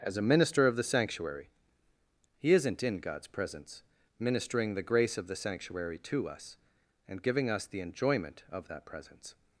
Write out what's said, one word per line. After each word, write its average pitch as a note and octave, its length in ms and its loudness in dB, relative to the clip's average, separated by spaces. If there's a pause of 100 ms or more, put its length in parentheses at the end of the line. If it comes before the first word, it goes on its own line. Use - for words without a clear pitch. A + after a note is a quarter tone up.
As G2 140 -2
a G#2 40 0
Minister C#3 440 6
of A#2+ 100 4
the A#2+ 80 0
sanctuary, E2 680 -2 (880)
He D#3 140 4
isn't C#3 280 2
in A#2 160 -2
God's D2+ 300 -8
presence, - 560 -8 (340)
ministering A2+ 560 0
the G2 80 -2
grace A#2 340 2
of F2+ 120 -6
the F#2 80 -6
sanctuary F2+ 640 -6
to B2+ 280 -2
us, - 300 -14 (500)
and F#2+ 140 -10
giving B2+ 300 0
us G2+ 160 -2
the G2 140 -8
enjoyment F2+ 720 -2
of F#2 160 -8
that D2 160 -10
presence. - 520 -14 (240)